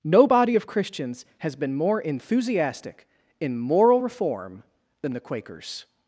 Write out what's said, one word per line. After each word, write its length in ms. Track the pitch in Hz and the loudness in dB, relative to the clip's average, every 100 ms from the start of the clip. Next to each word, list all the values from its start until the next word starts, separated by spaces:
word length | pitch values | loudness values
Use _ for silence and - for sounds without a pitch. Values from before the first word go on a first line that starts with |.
No 220 | 151 190 | 6 6
body 340 | 269 247 240 | 6 4 4
of 120 | 226 - | 0 0
Christians 580 | 214 196 - 127 123 - _ | -4 -4 -8 -8 -10 -16 _
has 180 | 160 135 | -8 -4
been 180 | 143 | -4
more 260 | 135 175 214 | -2 0 0
enthusiastic 1080 | 160 135 - 240 240 202 147 - 104 - _ _ _ _ | -4 -8 -2 -2 0 0 -2 -4 -16 -18 _ _ _ _
in 160 | 143 120 | -4 -4
moral 460 | 123 170 233 247 | 0 4 6 4
reform 640 | 247 - 170 104 92 95 _ _ _ _ | 0 -4 -4 -4 -10 -16 _ _ _ _
than 100 | 143 | -6
the 80 | 120 | -6
Quakers. 680 | - 127 - 85 - - - _ | -6 -10 -8 -18 -14 -16 -18 _